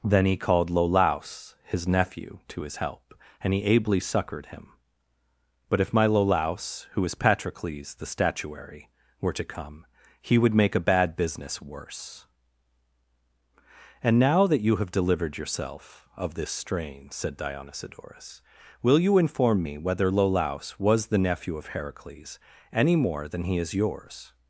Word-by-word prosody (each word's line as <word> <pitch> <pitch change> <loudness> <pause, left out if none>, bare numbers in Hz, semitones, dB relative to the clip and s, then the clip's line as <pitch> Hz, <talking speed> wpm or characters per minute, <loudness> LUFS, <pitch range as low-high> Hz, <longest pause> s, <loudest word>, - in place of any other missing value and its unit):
Then 100 -3 +4
he 95 0 +3
called 85 -1 +1
lolaus, 85 +2 +1
his 90 0 -5
nephew, 95 0 -1
to - - -8
his 75 -1 -9
help, - - -8 0.3
and 95 - -1
he 100 +1 0
ably 105 -2 +4
succored - - -3
him; - - -18 0.9
but 100 - +1
if 95 - 0
my 110 -1 +5
lolaus, 100 -6 0
who - - -1
is - - -4
Patrocles 75 -4 -1
the - - -11
statuary, 75 0 -4 0.3
were - - -1
to - - -4
come, 75 +2 -13 0.4
he 120 - +4
would 115 -2 +4
make 105 -2 +4
a 85 - +1
bad 90 -3 +3
business 85 -2 -4
worse. - - -13 1.7
And 115 0 +4
now 165 +10 +6
that 155 -8 +2
you 110 +1 +3
have 100 -4 -4
delivered 90 -5 0
yourself - - -8
of - - -6
this - - -5
strain, 70 -6 -6
said - - -6
Dionysodorus, 70 0 -11 0.4
will 135 +6 +6
you 195 +2 +5
inform 125 - +2
me 75 -2 -7
whether 95 +3 0
lolaus 95 -8 0
was 110 +2 +3
the 105 -2 +1
nephew 90 -2 -1
of 75 - -11
Heracles 70 -1 -11 0.3
any 170 +3 +3
more 75 - -1
than 85 +1 -6
he 90 0 -1
is 85 0 -3
yours? 105 -8 -4
95 Hz, 150 wpm, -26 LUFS, 80-110 Hz, 1.7 s, now